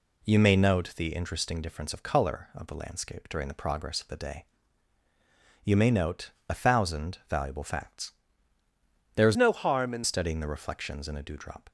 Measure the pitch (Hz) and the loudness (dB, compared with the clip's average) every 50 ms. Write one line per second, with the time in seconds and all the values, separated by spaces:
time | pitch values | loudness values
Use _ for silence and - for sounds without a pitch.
0 | _ _ _ _ _ 107 107 107 107 101 98 95 98 98 95 90 87 - - - | _ _ _ _ _ 4 6 8 8 8 8 8 6 6 4 2 0 -4 -6 -6
1 | 87 80 71 85 90 - 90 85 - - 85 82 80 80 - - 76 73 - - | -6 -4 -4 -6 -6 -6 -6 -6 -6 -4 -4 -6 -6 -8 -8 -8 -10 -8 -10 -10
2 | _ - - 147 110 78 - - - _ _ - - - 76 73 - - - - | _ 0 0 2 2 0 -4 -6 -14 _ _ -14 -12 -12 -12 -12 -12 -12 -10 -12
3 | - - - - _ - - 80 69 69 73 - - 80 73 76 76 71 - - | -12 -10 -12 -16 _ -8 -6 -6 -6 -6 -8 -6 -4 -4 -4 -4 -6 -8 -8 -10
4 | - _ 76 76 73 69 69 71 - _ _ _ _ _ _ _ _ _ _ _ | -10 _ -12 -10 -10 -10 -10 -12 -16 _ _ _ _ _ _ _ _ _ _ _
5 | _ _ _ _ _ _ _ _ _ _ _ _ _ 101 101 98 110 123 120 98 | _ _ _ _ _ _ _ _ _ _ _ _ _ 2 4 6 6 6 4 4
6 | 82 80 90 - - - _ _ _ - - - - 123 127 117 101 80 82 73 | 2 0 -2 -6 -12 -18 _ _ _ -8 -8 0 2 4 4 4 2 0 -4 -6
7 | 76 87 90 - _ _ - 73 69 67 67 73 71 - - 73 - - _ - | -6 -8 -10 -12 _ _ -4 -4 -4 -4 -8 -10 -8 -6 -8 -8 -8 -12 _ -14
8 | - - _ _ _ _ _ _ _ _ _ _ _ _ _ _ _ _ _ _ | -14 -14 _ _ _ _ _ _ _ _ _ _ _ _ _ _ _ _ _ _
9 | _ _ _ - 110 110 107 240 247 233 202 - - 170 139 131 127 123 120 117 | _ _ _ 6 6 6 6 6 4 4 4 2 0 0 2 2 0 -2 -4 -4
10 | 117 - - 101 87 85 80 80 78 76 73 73 - - 73 - - - 71 73 | -4 -2 -2 -2 -2 -2 -2 -4 -4 -6 -8 -8 -8 -10 -10 -8 -10 -10 -8 -8
11 | 71 78 73 73 71 - 76 71 - - - - _ - | -8 -8 -8 -8 -8 -10 -12 -12 -12 -16 -16 -16 _ -20